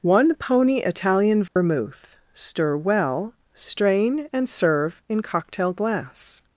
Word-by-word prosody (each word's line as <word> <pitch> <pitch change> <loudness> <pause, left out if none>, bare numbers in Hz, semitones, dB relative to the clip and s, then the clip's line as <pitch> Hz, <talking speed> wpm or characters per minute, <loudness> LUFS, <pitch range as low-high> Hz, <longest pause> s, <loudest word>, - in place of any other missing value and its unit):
One 205 - +5
pony 260 -3 +2
Italian 195 +2 +2
Vermouth. 175 - -2 0.2
Stir 150 -3 -1
well; 195 - -1 0.2
strain 225 +9 0
and 260 -1 -1
serve 160 -6 0
in 215 -1 -2
Cocktail 180 +1 -3
glass. 210 +3 -5
200 Hz, 110 wpm, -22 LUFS, 175-225 Hz, 0.2 s, One